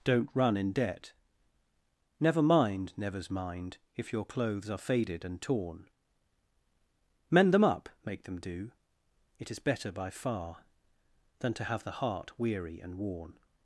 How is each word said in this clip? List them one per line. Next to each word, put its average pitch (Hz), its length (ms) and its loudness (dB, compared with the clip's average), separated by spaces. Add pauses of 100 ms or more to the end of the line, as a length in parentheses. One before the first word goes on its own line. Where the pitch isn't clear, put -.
"Don't 123 300 2
run 123 240 4
in 98 140 0
debt;" 101 420 -2 (1040)
never 160 220 4
mind, 113 560 4
nevers 98 320 -4
mind 90 480 -6 (180)
If - 160 -8
your 107 140 -2
clothes 104 420 -2
are 104 120 -4
faded 107 440 0
and 90 160 -8
torn: 85 480 -4 (1400)
Mend 180 240 8
them 202 100 8
up, 143 240 2 (160)
make 101 200 -8
them 92 160 -8
do; 92 320 -8 (640)
it - 140 -12
is 117 80 -8
better 113 320 -2
by 95 180 -6
far 92 560 -6 (720)
Than 120 160 -2
to 107 120 -6
have 113 180 -4
the 101 80 -8
heart 101 480 -4
weary 95 400 -2
and 90 180 -10
worn. 87 400 -6 (280)